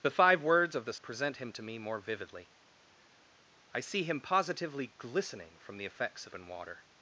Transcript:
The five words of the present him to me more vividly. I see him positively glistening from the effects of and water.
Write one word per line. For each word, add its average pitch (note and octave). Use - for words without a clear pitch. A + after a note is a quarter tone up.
The C#3
five F3+
words E3
of A#2+
the A#2
present C3
him A#2+
to A2
me A2+
more A2
vividly. G2
I B2
see F#3+
him D#3
positively E3
glistening A#2
from -
the G2+
effects -
of -
and F#2
water. F2